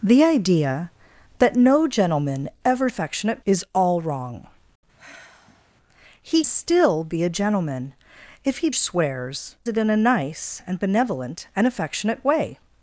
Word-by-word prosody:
The 240 +8 +7
idea 175 - +2 0.5
that 245 -1 +4
no 270 +6 +6
gentleman 145 - -1 0.2
ever 255 +1 +2
affectionate 220 - -3
is 195 -1 +1
all 180 -2 +2
wrong; 130 -7 -8 1.8
he 325 -1 +1
still 290 - +3
be 165 +1 -5
a 175 - +1
gentleman 165 -9 -3 0.5
if 270 -3 -1
he 325 - 0
swears 140 - -2
it 230 - -3
in 220 -1 +1
a 215 - +2
nice 215 - 0
and, 185 -1 -6
benevolent 195 - -2
and 205 +4 +2
affectionate 225 - -3
way. 295 +3 0
195 Hz, 125 wpm, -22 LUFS, 155-250 Hz, 1.8 s, The